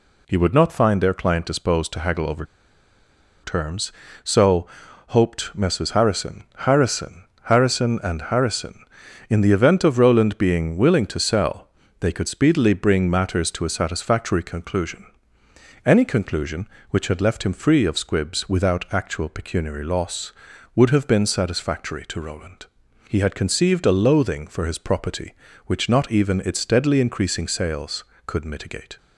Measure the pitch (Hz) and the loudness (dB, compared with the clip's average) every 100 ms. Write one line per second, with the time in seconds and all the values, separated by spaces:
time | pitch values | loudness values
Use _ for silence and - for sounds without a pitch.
0 | _ _ _ 92 85 120 165 - 110 101 | _ _ _ 2 2 4 2 2 2 4
1 | 92 92 92 85 82 80 - 82 80 - | 0 0 0 0 -2 -6 0 0 -2 -4
2 | 85 85 76 78 78 _ _ _ _ _ | -4 -2 -4 -6 -10 _ _ _ _ _
3 | _ _ _ _ - 87 78 90 - - | _ _ _ _ -6 -6 -4 -8 -10 -12
4 | - - - - 98 90 - - - - | -20 -16 0 4 4 4 -2 -20 -20 -20
5 | _ 117 117 - - - 95 - 78 117 | _ 2 2 -2 -12 -4 -4 -2 -2 2
6 | 113 95 - - - - - 143 123 - | 2 0 -8 -14 -20 -6 2 2 2 -2
7 | 76 87 _ _ - 117 127 - 120 117 | -10 -16 _ _ 2 4 4 0 -2 -2
8 | 92 82 - 120 127 - - - - - | -4 -6 -2 -2 0 -4 -10 -16 -20 -20
9 | - - - 107 101 98 127 185 170 120 | -20 -20 0 2 4 6 4 4 2 4
10 | 123 120 107 - 95 85 82 85 135 180 | 6 6 2 0 0 0 -2 0 2 2
11 | 101 - - 107 78 - - _ _ _ | -2 -4 -2 0 0 -4 -16 _ _ _
12 | 87 - 90 - 143 165 113 95 107 95 | -4 -4 -8 0 2 4 2 2 2 2
13 | 90 90 92 87 80 - 82 - 85 85 | 2 0 0 -2 -4 -4 -6 -2 -4 -4
14 | - 113 - 90 - 85 - 98 82 - | -2 -2 0 -4 -2 -10 -6 -6 -6 -10
15 | - _ _ _ _ _ - - - 190 | -20 _ _ _ _ _ -20 -6 4 4
16 | 247 113 - 80 73 78 101 - - 98 | 4 -2 -2 -4 -4 -8 -10 -14 -2 -2
17 | - 87 101 - 104 90 - 156 90 78 | 0 0 0 0 -4 -2 2 2 2 -2
18 | - 82 76 - - 92 95 90 - 95 | -4 -4 -2 -8 -2 0 2 0 -2 -6
19 | - - 78 - - 92 78 73 76 90 | -4 -8 -6 -8 -6 -4 -4 -8 -4 -4
20 | 85 - - _ - - - - 123 143 | -4 -8 -12 _ -20 -20 -6 4 4 4
21 | - 107 107 - 87 85 - 80 - 73 | 2 2 2 -2 -2 -4 -6 -8 -8 -12
22 | - 85 78 76 87 - - _ _ _ | -10 -10 -10 -14 -18 -20 -20 _ _ _
23 | _ 104 98 - 95 - 180 180 120 95 | _ 0 0 0 -2 2 2 2 2 4
24 | 117 151 113 73 78 - 82 82 - 92 | 4 2 0 -4 -8 -6 -6 -6 -4 -4
25 | 90 - - _ - - - 92 - 123 | -4 -10 -16 _ -20 -20 -6 -4 0 0
26 | - 110 101 92 92 - - 117 143 139 | 2 0 2 0 -2 -6 0 0 2 0
27 | 120 - 92 - 82 - 87 76 71 - | 0 -2 -4 -2 -6 -4 -4 -4 -8 -10
28 | - _ - 87 80 73 - - - - | -12 _ -8 -6 -6 -12 -12 -14 -16 -20
29 | _ | _